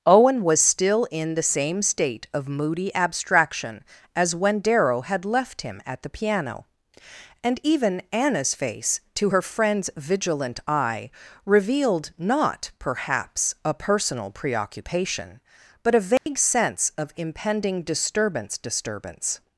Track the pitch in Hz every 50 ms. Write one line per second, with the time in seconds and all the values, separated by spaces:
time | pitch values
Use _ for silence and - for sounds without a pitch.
0 | _ 165 180 214 240 262 269 247 190 165 156 151 - - - - 185 190 208 220
1 | 240 - 156 160 160 160 160 160 151 - - 147 139 151 170 202 202 - - -
2 | 170 139 117 107 - _ - 143 135 135 143 143 151 156 160 170 185 196 - 180
3 | 180 175 170 - - - 190 170 160 - - - - 117 110 101 - _ - -
4 | - _ _ 170 180 170 175 170 190 202 214 208 - 214 233 226 170 131 120 120
5 | 127 - 196 185 175 202 226 254 254 - - - - 123 95 95 - 120 127 -
6 | - - - - 220 214 214 190 151 120 110 - - _ _ _ _ _ _ -
7 | - - - - - - - _ - 240 254 - - 302 320 294 247 202 180 180
8 | - _ - 220 262 294 233 147 131 - - - 147 120 104 113 - - - -
9 | _ _ _ - 208 196 196 185 - - - - 220 208 208 202 180 - _ -
10 | 139 147 190 196 - 180 156 143 139 120 120 - - - 151 151 131 117 113 107
11 | 107 120 _ - - - - - _ 196 202 208 190 202 269 285 285 240 185 160
12 | 156 - _ - 165 196 254 302 277 131 - - - - - _ - 143 123 -
13 | - - 135 120 92 - _ - - - - _ _ - - _ - - 202 208
14 | - - 139 120 101 98 - - - 147 120 110 104 - - 107 - - 170 180
15 | 190 - - - 87 90 92 117 _ _ _ - - _ _ _ _ 233 233 233
16 | 190 180 240 262 _ 320 277 - - - - 247 208 143 98 - - - _ -
17 | 151 143 _ - 170 160 151 - - 214 214 214 196 196 185 180 160 165 156 -
18 | - - - 214 214 214 165 123 104 98 - - - 120 - - - 117 107 101
19 | - 92 80 _ - - - - _ _ _